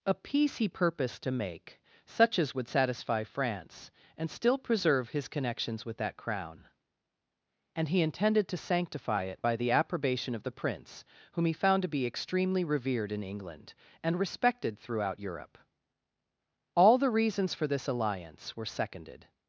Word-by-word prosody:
A 195 -1 +2
peace 290 0 +1
he 225 - +2
purposed 170 -8 -1
to 130 - -1
make; 95 -10 -6 0.2
such 230 -4 +4
as 145 -7 +1
would 125 -2 -4
satisfy 120 -4 +1
France, 120 - -5 0.2
and 160 0 -4
still 245 +3 +2
preserve 165 - +2
his 145 -5 -3
connections 120 -5 -3
with 115 0 -8
that - - -3
crown; 90 -8 -6 1.1
and 160 -2 -1
he 185 +1 +3
intended 205 +6 +3
to 180 - -6
sanctify 170 - -1
it 95 +3 -8
by 120 0 +2
the 120 +1 0
approbation 130 -7 +1
of 110 - -9
the - - -4
prince, - - -6 0.3
whom 170 0 0
he 165 - +2
found 190 +3 +4
to 185 - -1
be 140 -5 -1
extremely 185 +8 0
revered 130 -8 -1
in 105 0 -3
England, 95 -5 -10 0.3
and 165 +2 +1
respected 235 - +1
throughout 105 -4 -3
Europe. 95 -7 -9 1.2
All 210 +8 +9
the 275 0 +3
reasons 220 -5 +2
for 155 -3 -1
this 140 0 -2
alliance 105 - -3
were 110 -1 -7
seconded - - -7
140 Hz, 160 wpm, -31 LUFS, 115-185 Hz, 1.2 s, All